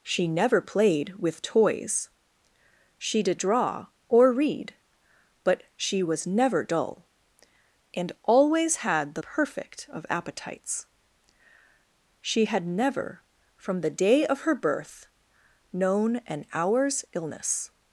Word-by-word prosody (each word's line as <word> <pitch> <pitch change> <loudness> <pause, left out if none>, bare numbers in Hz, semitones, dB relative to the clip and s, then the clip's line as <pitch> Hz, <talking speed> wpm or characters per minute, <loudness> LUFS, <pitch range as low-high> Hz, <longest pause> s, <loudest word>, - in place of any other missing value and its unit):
She 180 -3 0
never 175 +10 +3
played 190 -4 +1
with 165 -4 -3
toys 225 -1 +2 0.9
she 220 -1 0
did 185 -4 0
draw 215 +6 0 0.2
or 250 +1 +8
read 285 +4 -2 0.7
but - - +2
she 190 -2 0
was 160 -2 -2
never 240 +9 +2
dull, - - -4 0.9
and 175 -2 -5
always 315 +7 +5
had 150 -2 -1
the 160 - -6
perfect 290 - -5
of - - -11
appetites. - - -6 1.4
She 220 -1 +2
had 200 -5 -2
never, 240 +10 -2 0.4
from 185 -3 -5
the 155 - 0
day 245 - +4
of 275 0 -1
her 320 -1 +2
birth, - - -4 0.7
known 200 +6 +1
an 150 - -8
hour's 260 - +1
illness. 160 -5 -3
205 Hz, 115 wpm, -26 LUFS, 175-255 Hz, 1.4 s, or